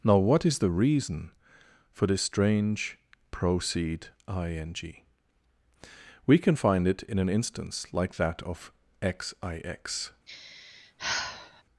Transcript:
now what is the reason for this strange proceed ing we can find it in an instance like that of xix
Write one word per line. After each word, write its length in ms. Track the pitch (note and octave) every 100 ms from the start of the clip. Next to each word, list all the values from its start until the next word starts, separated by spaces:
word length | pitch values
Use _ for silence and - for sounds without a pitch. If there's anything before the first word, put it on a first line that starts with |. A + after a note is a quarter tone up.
now 140 | A#2 G2+
what 280 | G2 D#3
is 140 | E3+ C#3
the 140 | F#2+
reason 640 | F2 B2+ D3 - D#2 E2 _ _ - - _ _
for 160 | - G2
this 140 | F#2+
strange 800 | - - G2+ G#2+ G#2 G#2+ - - _ _ _
proceed 800 | - F2+ F2+ - F2+ E2 E2 - _ -
ing 760 | F#2 E2+ E2 D#2+ E2+ E2 - _ _ _ _ _ _ _ _ - - - - -
we 120 | D#3+
can 180 | F#3+
find 340 | D3+ A2 F#2+ F2+
it 160 | F#2+
in 140 | - G2
an 120 | F#2
instance 640 | G#2 A#2 - E2+ - -
like 220 | F2 F2+ -
that 260 | E2 D#2+
of 300 | - - - _ _ _
xix 1120 | F#2+ - - - F#2 E2 - - - - - _ - - - - - - - _ - - - - - - _